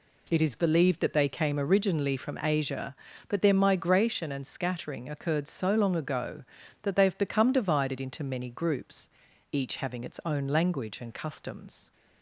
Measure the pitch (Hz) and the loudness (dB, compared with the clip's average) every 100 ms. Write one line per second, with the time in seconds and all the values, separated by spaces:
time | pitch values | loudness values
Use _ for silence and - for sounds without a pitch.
0 | _ _ _ 160 156 - 160 165 185 175 | _ _ _ 0 2 2 2 6 6 4
1 | 156 151 143 - 151 147 143 202 202 160 | 0 2 0 0 0 0 2 2 2 0
2 | 139 135 - - 156 151 147 135 120 - | 0 -2 -4 -4 0 0 0 -4 -6 -10
3 | - - - 202 202 196 196 185 175 185 | -20 -20 -4 2 4 6 4 2 4 4
4 | 226 - 151 139 135 - 180 180 - 131 | 2 -2 -6 -6 -8 -4 -4 -4 -6 -8
5 | 127 151 - 151 143 - 185 220 202 175 | -8 -6 0 -2 -2 -2 0 2 2 0
6 | 135 127 95 90 - - - _ 202 190 | -2 -4 -4 -8 -14 -20 -20 _ -2 2
7 | 196 - 196 - 240 262 185 151 135 131 | 2 2 0 2 4 4 2 2 2 -2
8 | 131 - 139 127 123 120 170 135 - - | -6 -6 -4 -4 -6 -4 -2 -2 -6 -14
9 | - _ _ _ _ 143 127 - 135 120 | -14 _ _ _ _ -4 -4 -4 -6 -6
10 | 123 - 165 147 139 151 180 156 110 - | -8 -8 -4 -2 0 2 2 0 -6 -8
11 | 120 - 156 - - 113 113 - - _ | -10 -8 -8 -8 -10 -10 -14 -16 -18 _
12 | _ _ | _ _